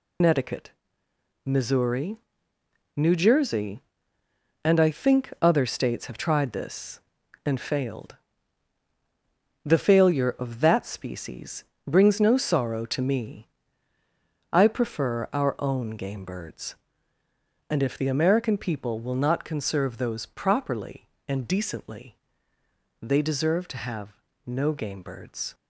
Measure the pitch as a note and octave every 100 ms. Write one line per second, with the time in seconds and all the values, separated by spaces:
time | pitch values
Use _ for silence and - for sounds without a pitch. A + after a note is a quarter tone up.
0 | _ _ E3+ D3 - C2+ - _ _ _
1 | _ _ _ _ C3+ C3+ A#2 C3 B2 B2
2 | F3 A3+ _ _ _ _ _ _ _ -
3 | D#3 F3 F#3 C#4+ C#4 G#2+ G#2 G2 _ _
4 | _ _ _ _ _ _ D#3 E3 D#3 D3
5 | C4+ C4+ - - E3+ D#3 B2+ - B2+ A#2
6 | - A#2 - D3+ C#3 F#2+ - - - -
7 | _ _ _ _ D3 C3 - D3 B2 G2
8 | - - _ _ _ _ _ _ _ _
9 | _ _ _ _ _ _ C#3+ C#3+ - G3
10 | F#3 D3 B2+ - B2 A#2 D#3 A3+ - -
11 | - - - B1+ - - _ _ - E3
12 | G3+ G3+ G#3 C4 - D3+ A#2+ A2+ A2+ -
13 | C3 C3+ A2+ A2+ - _ _ _ _ _
14 | _ _ _ _ _ E3+ G#3+ G#3+ A#3+ -
15 | C3 A#2 A#2 C#3+ C#3+ - C#3 C3 A#2 G#2+
16 | F#2+ G2+ F#2 F#2 D#2+ - - - _ _
17 | _ _ _ _ _ _ _ D3+ C3 -
18 | C3 C3+ E3+ A3 A3+ G3+ - D3+ B2 A2+
19 | A#2+ B2+ D3 E3+ - D3+ - D3+ C3+ A2+
20 | B2 A2+ - - F#3+ A3+ - A#2 G#2 -
21 | _ _ - C3+ A#2 F#3+ G#3+ A2 - A2
22 | A#2 _ _ _ _ _ _ _ _ _
23 | A#2 C#3+ D3+ C#3 D#3 E3 F#3 A#2+ B2 A2
24 | G#2 _ _ _ - B2 D3 C#3+ G#2 G2
25 | F2+ F#2 - - - -